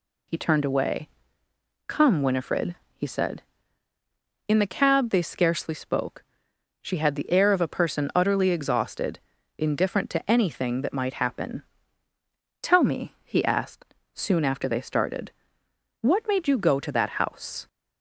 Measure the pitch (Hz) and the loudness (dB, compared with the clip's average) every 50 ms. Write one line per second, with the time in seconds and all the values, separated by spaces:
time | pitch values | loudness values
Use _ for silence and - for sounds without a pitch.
0 | _ _ _ _ _ _ - 160 - - 156 147 143 139 135 135 131 - - - | _ _ _ _ _ _ -6 -2 2 2 2 2 2 2 0 0 0 0 -2 -4
1 | 156 _ _ _ _ _ _ _ _ _ _ _ _ _ _ _ _ - - - | -6 _ _ _ _ _ _ _ _ _ _ _ _ _ _ _ _ -12 2 4
2 | 302 277 190 147 139 135 127 131 131 - - - - 180 175 _ _ _ _ _ | 4 4 6 4 2 2 0 0 -2 -2 -4 -2 -2 -4 -6 _ _ _ _ _
3 | 147 139 - - - - - - _ _ _ _ _ _ _ _ _ _ _ _ | -8 -6 -2 -2 -2 -2 -4 -10 _ _ _ _ _ _ _ _ _ _ _ _
4 | _ _ _ _ _ _ _ _ _ - 214 214 208 196 - - 277 277 269 277 | _ _ _ _ _ _ _ _ _ 0 2 2 2 0 0 2 2 4 4 2
5 | 254 226 - 180 170 - - - 180 165 170 - - - 156 - - _ - - | 2 2 0 0 0 -2 0 0 2 2 2 -2 -4 -6 -8 -8 -4 _ -2 -2
6 | - - _ - _ _ _ _ _ _ _ _ _ _ _ _ _ - 190 151 | -2 -6 _ -16 _ _ _ _ _ _ _ _ _ _ _ _ _ -6 -4 0
7 | 156 151 143 143 - - 175 185 196 208 202 180 180 - - - 175 160 - - | 0 0 0 0 -2 2 2 4 4 4 2 2 0 -2 0 0 0 0 0 -2
8 | 143 139 - 180 180 196 202 196 190 190 180 165 143 143 123 117 117 - - - | -2 0 2 2 2 2 2 2 2 2 0 0 0 0 0 0 0 -2 -4 -6
9 | - - - - _ _ _ _ _ _ _ - 156 156 147 135 180 190 - 202 | -4 -6 -6 -10 _ _ _ _ _ _ _ -2 -2 -2 2 0 0 0 0 -2
10 | - - - 165 - - 226 240 220 165 - - 131 120 120 131 135 - - 135 | -2 0 -4 -4 0 2 2 2 2 0 -2 -4 -4 -2 -2 -2 -4 -4 -4 -4
11 | 127 131 - - 127 123 - - 95 92 - 143 - _ _ _ _ _ _ _ | -4 -4 -2 -2 -2 -2 -2 -6 -8 -8 -8 -12 -12 _ _ _ _ _ _ _
12 | _ _ _ _ _ _ _ _ _ _ _ _ - - 359 359 302 170 - - | _ _ _ _ _ _ _ _ _ _ _ _ 0 2 4 4 4 2 0 -2
13 | - - _ _ _ _ - 170 - - - - 127 - - _ - _ _ _ | -6 -10 _ _ _ _ 0 0 2 2 0 0 -2 -4 -14 _ -20 _ _ _
14 | _ _ _ - - - 190 165 151 135 135 - - 131 117 123 - - - 120 | _ _ _ -10 -2 0 0 2 2 0 -2 -2 -2 -4 -4 -4 -6 -2 -2 -2
15 | - - - - - - _ _ _ _ _ _ _ _ _ _ _ _ _ _ | -2 -2 -4 -8 -10 -12 _ _ _ _ _ _ _ _ _ _ _ _ _ _
16 | - 240 339 440 - - 403 381 - 277 277 220 180 165 139 139 - 151 127 120 | 0 2 2 2 0 0 -2 0 2 0 0 2 2 2 2 2 -2 -2 0 0
17 | 107 - - - - - - - - - - - - _ _ _ _ _ _ _ | 0 0 0 -2 -4 -4 -4 -12 -16 -14 -12 -14 -16 _ _ _ _ _ _ _